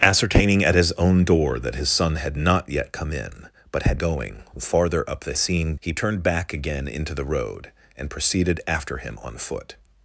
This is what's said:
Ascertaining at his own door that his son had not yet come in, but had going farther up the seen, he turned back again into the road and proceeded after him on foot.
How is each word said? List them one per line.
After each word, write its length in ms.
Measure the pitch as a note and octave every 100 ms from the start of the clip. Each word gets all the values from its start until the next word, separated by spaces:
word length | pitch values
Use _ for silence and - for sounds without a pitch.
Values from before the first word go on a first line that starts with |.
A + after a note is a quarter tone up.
Ascertaining 640 | F#2+ F#2+ G#2+ - G2+ G2
at 80 | D#2+
his 180 | F2 E2+
own 300 | - F2 F#2
door 360 | F2+ E2+ D2 A#1
that 160 | A#1+
his 140 | G#1+ D2
son 260 | - E2+
had 200 | D#2 D2
not 320 | D2 D#2+ F2+ -
yet 240 | C#2+ -
come 200 | - D#2
in, 360 | C#2+ G1+ G1+ - _ -
but 120 | D2
had 180 | - -
going 460 | E2+ D2+ G1+ G1+ - -
farther 500 | - E2+ F2 E2 -
up 160 | -
the 80 | -
seen, 400 | - - F2 D#2+ D#2
he 120 | F2
turned 300 | D#2+ G#2+ G#2
back 320 | E2+ E2+ -
again 320 | D2 D2+ C#2+ C#2
into 260 | B1 D#2
the 100 | D2
road 480 | C2+ D2 G#1+ G1+ - _ _ -
and 140 | C2+
proceeded 500 | - - F#2 F2 D#2+ -
after 300 | D#2+ - C2
him 200 | - A1
on 140 | A#1 A1
foot. 360 | - - - - _ _